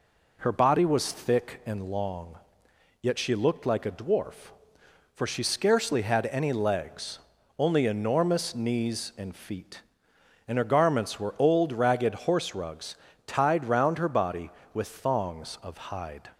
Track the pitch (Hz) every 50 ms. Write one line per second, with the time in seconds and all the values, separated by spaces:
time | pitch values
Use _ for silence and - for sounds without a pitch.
0 | _ _ _ _ _ _ _ _ - 123 110 - 123 131 147 170 175 160 151 127
1 | - - - - - - 120 123 - - - - - 117 107 101 95 92 98 101
2 | 101 98 92 87 85 85 82 - - _ _ _ _ _ _ _ _ _ _ _
3 | - 123 123 - - - 117 101 110 131 - - - 131 113 104 - 104 90 -
4 | 113 147 214 - - - - - - - - - _ _ _ _ _ - _ _
5 | _ _ _ - 131 - - - 120 - - - - 202 226 226 - - 151 123
6 | 101 107 117 113 113 110 - 131 156 147 127 110 104 104 101 90 76 - - -
7 | - - - - _ _ _ _ _ _ _ - 143 170 165 151 131 110 104 104
8 | 104 110 127 156 170 175 170 - - - - 120 113 117 120 117 117 117 113 110
9 | - - _ - 98 95 87 - - - 107 92 87 _ - - _ _ _ _
10 | _ _ _ _ _ _ _ _ _ - 117 127 117 107 131 147 165 165 147 120
11 | 107 - - - 104 104 - - 135 156 165 165 170 160 123 113 123 123 123 120
12 | 123 113 104 - - - 180 170 - - - 95 87 82 80 82 - - - _
13 | - - _ _ _ - - 139 139 147 165 170 135 113 120 120 131 151 165 156
14 | 170 165 127 113 95 87 85 85 85 80 - - - _ _ 107 104 - - -
15 | - 135 131 113 95 90 82 80 78 - - - - 92 85 - - - 101 92
16 | 85 80 73 71 _ - _